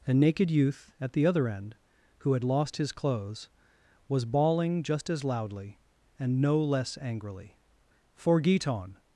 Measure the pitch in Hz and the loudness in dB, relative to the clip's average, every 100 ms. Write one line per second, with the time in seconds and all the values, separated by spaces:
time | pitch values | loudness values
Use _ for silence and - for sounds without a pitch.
0 | - 131 147 160 185 151 135 - - _ | 2 4 4 4 2 4 2 0 -16 _
1 | 131 156 156 175 120 101 101 113 _ _ | -4 2 2 2 -2 -4 -12 -16 _ _
2 | _ _ 143 131 123 135 151 - 147 - | _ _ -2 0 0 0 -2 -4 -6 -2
3 | 143 120 101 107 - _ _ _ _ _ | -2 -2 -6 -12 -16 _ _ _ _ _
4 | _ 135 117 139 156 165 170 175 151 151 | _ -2 0 2 2 2 0 -2 -2 -4
5 | - 160 135 120 107 101 98 - _ _ | -2 -4 -2 -4 -6 -10 -12 -16 _ _
6 | _ _ 127 127 143 151 147 135 123 - | _ _ -2 2 2 2 0 -2 -4 -8
7 | 131 113 104 92 90 _ _ _ _ _ | -8 -8 -10 -14 -18 _ _ _ _ _
8 | _ _ 170 170 156 190 147 113 90 95 | _ _ 2 4 4 2 0 -4 -8 -18
9 | _ | _